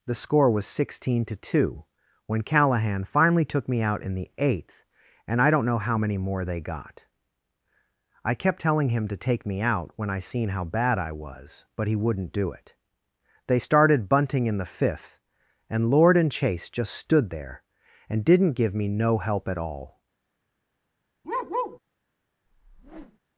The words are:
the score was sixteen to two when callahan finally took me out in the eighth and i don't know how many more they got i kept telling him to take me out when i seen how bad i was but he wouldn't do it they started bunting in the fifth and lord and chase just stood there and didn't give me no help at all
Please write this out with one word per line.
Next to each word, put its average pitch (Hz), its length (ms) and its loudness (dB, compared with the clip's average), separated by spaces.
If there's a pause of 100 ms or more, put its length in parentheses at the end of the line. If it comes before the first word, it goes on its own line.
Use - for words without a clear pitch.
the 120 80 -2
score 147 340 4
was 107 160 2
sixteen 123 600 -2
to 107 100 -6
two 87 500 0 (400)
when 110 160 -2
callahan 110 600 2
finally 165 420 4
took 139 240 -2
me 120 120 0
out 107 200 0
in 95 140 -4
the 92 220 -4
eighth 117 460 -2 (440)
and 120 140 0
i 139 100 4
don't 143 140 2
know 120 120 2
how 110 200 0
many 104 220 0
more 95 280 -2
they 87 160 -4
got - 440 -10 (1160)
i 113 100 -2
kept 180 280 -2
telling 151 300 0
him 113 180 0
to 98 100 -4
take 123 280 -2
me 98 160 -4
out 107 340 -2
when 104 140 -6
i 95 100 -4
seen 113 300 -2
how 98 140 -4
bad 110 360 0
i 80 120 -6
was 71 540 -14 (100)
but 107 120 -2
he 110 80 0
wouldn't 101 360 -2
do 98 200 -2
it - 240 -20 (720)
they 127 120 2
started 151 520 4
bunting 139 380 2
in 107 100 0
the 92 80 -2
fifth - 540 -4 (500)
and 113 220 0
lord 170 260 6
and 165 140 2
chase 95 380 -2
just - 240 -4
stood 139 360 2
there 71 340 -12 (460)
and 110 160 -2
didn't 175 280 6
give 110 220 0
me 104 140 -2
no 110 300 0
help 101 280 -4
at 92 100 -4
all 73 440 -10 (3250)